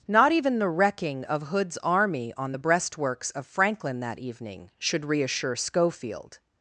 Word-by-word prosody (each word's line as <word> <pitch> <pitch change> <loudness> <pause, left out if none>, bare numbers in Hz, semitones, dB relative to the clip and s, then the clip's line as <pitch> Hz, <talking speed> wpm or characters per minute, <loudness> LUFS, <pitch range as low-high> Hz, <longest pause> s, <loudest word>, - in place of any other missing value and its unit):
Not 225 +7 +7
even 280 -7 +2
the 200 -3 +1
wrecking 165 -7 0
of 150 -1 -4
Hood's 200 -2 -2
army 170 - +1
on 135 0 -5
the 135 - -6
breastworks 150 -4 0
of 140 -1 -10
Franklin 190 -10 0
that 115 -3 -7
evening 110 -7 -12
should 160 -3 -1
reassure 135 -4 0
Schofield. 170 +7 -2
150 Hz, 155 wpm, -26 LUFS, 130-190 Hz, -, Not